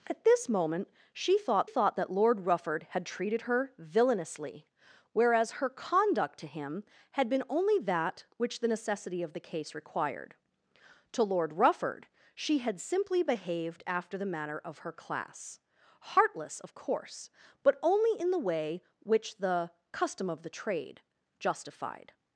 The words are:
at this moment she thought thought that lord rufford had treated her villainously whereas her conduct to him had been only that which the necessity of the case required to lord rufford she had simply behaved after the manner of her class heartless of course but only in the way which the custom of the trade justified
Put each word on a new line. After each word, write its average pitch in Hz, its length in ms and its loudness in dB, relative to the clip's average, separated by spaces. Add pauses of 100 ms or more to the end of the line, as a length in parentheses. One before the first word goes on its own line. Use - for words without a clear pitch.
at - 160 -6
this 480 260 6
moment 175 380 0 (260)
she - 240 2
thought 220 320 2
thought 208 300 2
that 185 140 -2
lord 202 360 2
rufford 170 440 0
had 185 160 -4
treated 208 360 -4
her 247 360 -2
villainously 165 880 0 (460)
whereas 233 400 4
her 262 180 -4
conduct 339 720 2
to 160 80 -10
him 151 360 -8 (280)
had 262 180 0
been 262 200 0
only 381 300 2
that 175 460 -2 (120)
which - 240 -4
the 233 80 0
necessity 202 540 -4
of 156 100 -6
the 175 80 -8
case - 340 -8
required 143 600 -4 (760)
to 247 100 0
lord 175 320 2
rufford 190 520 2 (280)
she 302 240 0
had 220 220 -4
simply 370 420 0
behaved 175 640 -2
after 180 320 -4
the 202 80 -2
manner 151 320 -4
of 156 200 -12
her 165 140 -8
class - 680 -8 (400)
heartless - 600 0
of - 140 -16
course - 560 -6 (320)
but 269 200 4
only 415 380 2
in 349 100 0
the 370 80 0
way 165 440 -2 (200)
which 220 340 0
the 180 340 0 (220)
custom - 360 -2
of 160 140 -6
the 165 80 -10
trade - 500 -6 (380)
justified - 720 -6 (240)